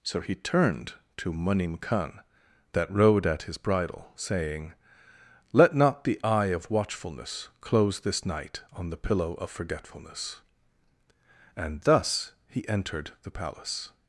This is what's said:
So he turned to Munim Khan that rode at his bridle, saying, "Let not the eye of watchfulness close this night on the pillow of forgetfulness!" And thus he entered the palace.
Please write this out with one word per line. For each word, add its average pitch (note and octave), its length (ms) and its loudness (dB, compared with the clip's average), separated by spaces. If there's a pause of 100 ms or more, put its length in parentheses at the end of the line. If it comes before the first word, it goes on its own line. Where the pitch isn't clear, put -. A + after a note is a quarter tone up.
So - 180 -4
he F#2 140 -4
turned G#2+ 580 0 (240)
to - 140 -4
Munim E2+ 480 0
Khan - 420 -4 (520)
that E2+ 180 0
rode G#2 340 6
at D#2+ 180 0
his E2 140 -10
bridle, F#2 580 -4
saying, D#2+ 580 -4 (760)
"Let D#3+ 220 8
not C#3+ 300 2
the - 200 0
eye G#2+ 240 2
of F2 220 -2
watchfulness - 800 -4 (120)
close G#2 400 2
this - 240 -4
night D#2 360 -6 (120)
on F2+ 160 -8
the E2 80 -6
pillow E2+ 380 0
of - 180 -10
forgetfulness!" - 920 -10 (1120)
And D#2 260 -6
thus - 520 2 (140)
he - 200 -6
entered F#2 440 -4 (120)
the - 80 -12
palace. - 600 -10 (180)